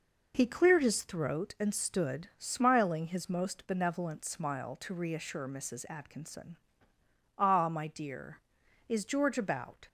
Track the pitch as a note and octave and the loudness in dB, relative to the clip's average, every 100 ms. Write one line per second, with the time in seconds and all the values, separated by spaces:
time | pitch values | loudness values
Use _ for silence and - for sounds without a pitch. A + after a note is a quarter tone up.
0 | _ _ _ - B3 - F4 F4 B3+ - | _ _ _ 2 2 6 6 8 6 2
1 | - F3 D3+ D3 G3+ - G#3 - - G3 | -4 -4 -2 -2 -4 -4 -2 -2 -2 0
2 | D3 C#3 E3+ _ - - B3 B3+ G3 D#3+ | 0 -2 -10 _ -10 2 6 6 4 0
3 | D#3+ F3+ - F3+ F#3 - - F#3 F3 E3+ | -2 -6 -4 -2 -2 -6 -4 0 0 0
4 | F3 D3+ - - D3 C3+ A#2 C#3 - F3 | -6 -6 -10 -6 -4 -4 -6 -10 -8 -6
5 | E3+ D#3 - D#3+ C3+ C3+ - A#2+ - D#3 | -4 -4 -6 -8 -6 -8 -8 -10 -10 -12
6 | - D#3 D#3+ - - E3+ _ _ _ _ | -12 -14 -12 -14 -14 -18 _ _ _ _
7 | _ _ _ - G3 F#3+ E3 E3 D#3 - | _ _ _ 2 4 6 4 0 -6 -8
8 | D3 B2+ - D3+ _ _ _ _ - A3+ | -8 -8 -12 -18 _ _ _ _ -4 -4
9 | F#3+ C#4 C#4+ - F#3 C3+ - - - | 0 2 2 0 -2 -4 -6 -16 -20